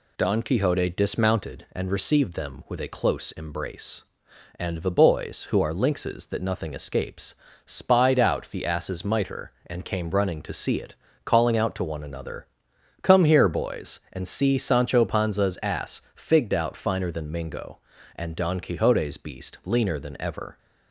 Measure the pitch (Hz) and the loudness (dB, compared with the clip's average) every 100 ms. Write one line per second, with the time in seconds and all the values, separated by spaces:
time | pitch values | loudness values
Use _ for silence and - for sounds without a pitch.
0 | _ - 92 110 - 117 95 90 90 85 | _ -2 0 0 0 2 2 2 0 2
1 | 101 - 110 113 - - - - 92 95 | 0 2 2 2 -2 -14 -12 -6 -2 -2
2 | - 151 107 - 71 - - 85 87 - | 2 2 0 -4 -6 -10 -10 -8 -8 -2
3 | 110 73 - - 78 73 65 - - - | 0 0 -6 -6 -8 -6 -8 -8 -10 -10
4 | _ _ _ - - - 87 82 90 90 | _ _ _ -20 -20 -6 -4 -2 0 6
5 | 151 67 50 - - 101 78 87 131 143 | 6 6 -4 -10 -2 0 0 0 0 0
6 | - - - - 92 92 80 67 - 113 | -6 -8 -8 -4 -2 -2 -4 -6 -2 -2
7 | 78 - - - - - - - - 120 | -2 -6 -8 -8 -20 -20 -8 -8 2 4
8 | 131 127 107 71 - 92 - 85 - 90 | 6 6 4 2 -4 -4 -2 -2 -2 -4
9 | 101 110 95 50 50 _ - 85 - 92 | 0 0 -2 -6 -12 _ -10 -8 -4 -4
10 | 85 98 101 78 - - - 104 - - | 0 0 0 -2 -6 -4 -2 -2 -4 -18
11 | _ _ - 117 120 113 110 - 85 76 | _ _ 2 4 4 2 0 -2 -4 -4
12 | 73 67 64 53 - _ _ _ _ _ | -6 -10 -10 -10 -14 _ _ _ _ _
13 | - 190 156 151 101 80 55 50 50 - | 6 6 8 6 6 2 -4 -8 -10 -12
14 | _ 95 92 - 139 135 - 123 123 123 | _ -8 -4 0 2 2 2 2 4 2
15 | 113 107 110 101 98 92 104 85 - - | 4 2 0 0 0 0 -4 -4 -6 -10
16 | _ - - 160 107 92 80 - 110 95 | _ -20 2 2 4 -2 -2 -4 -2 0
17 | 90 82 76 82 82 76 - - _ - | -2 -4 -4 -4 -4 -8 -10 -16 _ -20
18 | - - 85 78 85 92 - 85 117 107 | -20 -10 -8 -4 -2 -2 -4 2 4 4
19 | 76 - 76 64 - - 87 120 104 76 | 0 -6 -12 -10 -12 -10 -2 0 0 -2
20 | 71 - 87 - - - _ _ _ | -6 -6 -6 -6 -12 -14 _ _ _